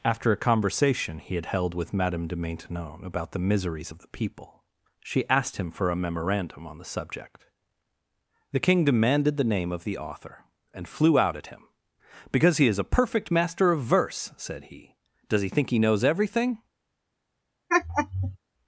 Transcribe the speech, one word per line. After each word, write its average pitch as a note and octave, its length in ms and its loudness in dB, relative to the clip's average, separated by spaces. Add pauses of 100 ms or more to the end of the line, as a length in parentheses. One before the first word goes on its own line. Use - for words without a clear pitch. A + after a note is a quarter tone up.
After A#2 280 2
a G2+ 60 2
conversation A2 800 0
he - 160 -8
had E2+ 100 -4
held F2+ 300 -2
with E2+ 180 -4
Madame F2+ 340 0
de E2+ 80 -4
Maintenon E2 680 -8
about E2+ 300 -6
the G2 60 -4
miseries F2+ 520 -2
of - 80 -16
the - 100 -20
people, - 560 -8 (380)
she - 260 -2
asked C3+ 300 0
him F2 120 -4
for F2+ 200 -2
a F2 60 0
memorandum E2+ 720 -4
on D2+ 120 -12
the - 80 -18
subject. - 640 -12 (1040)
The C3+ 80 2
king F3+ 240 4
demanded C#3 520 4
the C#3+ 80 0
name F#2 280 0
of F2 100 -6
the G2+ 160 -6
author, - 460 -12 (280)
and F2+ 160 -12
flew D#3 300 4
out F2+ 180 2
at D2+ 120 -14
him. - 200 -20 (600)
"Because C#3+ 280 4
he C#3 100 8
is G2 100 4
a - 160 0
perfect - 380 2
master E3+ 400 2
of D3+ 100 0
verse," B2 540 0
said - 280 -10
he, - 300 -20 (340)
"does G#2 140 2
he G2 60 -2
think C#3+ 220 -2
he A#2 100 4
knows A2 240 4
everything? G#3+ 580 0 (2000)